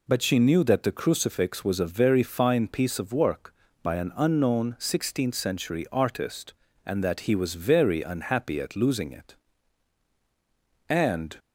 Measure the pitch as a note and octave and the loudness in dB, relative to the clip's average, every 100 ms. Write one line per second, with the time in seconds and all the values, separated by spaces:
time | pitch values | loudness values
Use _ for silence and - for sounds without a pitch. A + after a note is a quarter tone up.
0 | - B2+ - B2+ B2 F3+ C3+ G2 G#2 - | 0 0 2 4 6 6 4 4 2 0
1 | - - A#2 - F2+ - G2+ F#2 F2 F2+ | 0 0 -2 -2 -2 -2 -2 0 -2 2
2 | B2+ C3 A#2+ - B2 B2 A2 - B2+ - | 4 4 2 0 2 2 0 -2 -2 -2
3 | G2 B2+ C3+ D#2+ - _ _ _ E2+ E2+ | -6 0 0 -2 -12 _ _ _ -4 -2
4 | F2 - D#3 D#3+ C3 A#2 A#2 A#2+ - F3 | -4 -2 0 2 2 0 -2 -6 -4 -4
5 | - - B2+ - - F#2 - E2 - - | -4 -4 -4 -4 -4 -6 -6 -8 -4 0
6 | B2+ - C#2 - - _ _ _ - G2 | 0 -2 -8 -8 -16 _ _ _ -6 -2
7 | F#2 F2 - G2+ F2+ E2+ F#2 E3 B2+ E2 | -2 -2 0 0 0 -4 2 4 4 0
8 | D2+ F2 - B2+ - D2 C2+ F#2+ B2 A#2 | -4 -8 -4 -4 -2 -6 -6 0 0 0
9 | D2 B1+ - - _ _ _ _ _ _ | -6 -12 -20 -20 _ _ _ _ _ _
10 | _ _ _ _ _ _ _ _ _ D#3+ | _ _ _ _ _ _ _ _ _ 2
11 | D3 E2+ D#2+ - _ | 2 0 -6 -12 _